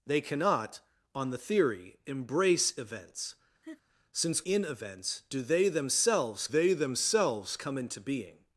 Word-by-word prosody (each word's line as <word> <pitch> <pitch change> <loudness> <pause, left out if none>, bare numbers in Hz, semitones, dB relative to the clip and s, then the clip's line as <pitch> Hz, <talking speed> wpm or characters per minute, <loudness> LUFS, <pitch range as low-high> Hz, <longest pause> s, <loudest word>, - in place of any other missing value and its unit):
They 145 +1 +1
cannot, 160 +9 0 0.3
on 135 -1 -4
the 125 - -5
theory, 110 - 0
embrace 145 +7 +2
events, - - -9 0.8
since 160 -2 +1
in 200 +2 +1
events 100 - -6
do 135 -2 -4
they 165 +9 +3
themselves 140 - +2
they 165 +5 +3
themselves 130 - +1
come 140 -2 -6
into 125 -3 -6
being. 135 -4 -7
140 Hz, 125 wpm, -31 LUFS, 125-175 Hz, 0.8 s, they